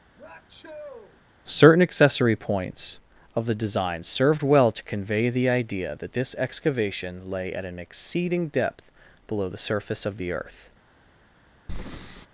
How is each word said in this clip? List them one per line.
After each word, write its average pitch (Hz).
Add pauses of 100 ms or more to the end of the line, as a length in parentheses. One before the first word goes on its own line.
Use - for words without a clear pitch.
(1500)
Certain 160
accessory 131
points - (380)
of 117
the 117
design 98
served 147
well 135
to -
convey 107
the 127
idea 107
that -
this -
excavation 107 (100)
lay 92
at 92
an 90
exceeding 175
depth - (340)
below 98
the 101
surface -
of 107
the 87
earth. - (1600)